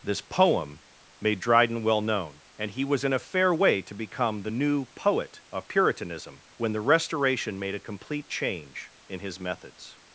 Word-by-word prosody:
This 100 - -2
poem 80 - +2 0.4
made 105 -2 +1
Dryden 115 +1 +4
well 110 -1 +3
known, 95 -9 -3 0.2
and 105 -1 -4
he 130 +6 -3
was 140 -1 0
in 135 -1 +1
a 130 - +2
fair 185 +3 +2
way 165 - +4
to - - -14
become 110 0 -3
the 110 - -5
new 140 +4 0
poet 120 - -1
of - - -7
Puritanism - - 0 0.2
when 115 -2 -1
the 110 - -2
Restoration 130 -8 +2
made 100 0 -4
a 100 - -5
complete 145 +8 -8
change 75 -7 -5 0.2
in 95 -2 -8
his 95 -1 -8
methods. 90 -1 -9
110 Hz, 175 wpm, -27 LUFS, 100-135 Hz, 0.4 s, Dryden